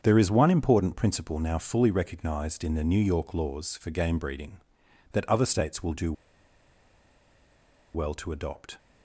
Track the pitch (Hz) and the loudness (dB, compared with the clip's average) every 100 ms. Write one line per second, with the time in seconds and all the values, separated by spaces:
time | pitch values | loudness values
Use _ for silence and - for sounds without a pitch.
0 | 110 110 95 110 156 175 131 110 92 - | 6 6 6 4 6 4 4 4 2 0
1 | 107 - 85 78 80 80 - 117 120 95 | 0 0 -6 -2 -2 -2 -2 2 2 2
2 | 85 82 82 76 78 - 82 80 78 98 | -2 -6 -6 -4 -6 -6 -4 -2 2 2
3 | 101 87 78 82 76 71 76 - - 82 | 2 0 -2 -4 -4 -6 -10 -10 -8 -4
4 | 85 82 73 69 73 98 _ _ _ _ | -2 -2 -4 -8 -14 -16 _ _ _ _
5 | _ 107 - 113 127 - 78 - 87 78 | _ -4 0 2 2 0 -2 -4 -6 -2
6 | 85 76 _ _ _ _ _ _ _ _ | -4 -4 _ _ _ _ _ _ _ _
7 | _ _ _ _ _ _ _ _ _ 82 | _ _ _ _ _ _ _ _ _ -4
8 | 76 76 - 76 76 73 - - _ _ | -2 -4 -8 -6 -8 -10 -16 -20 _ _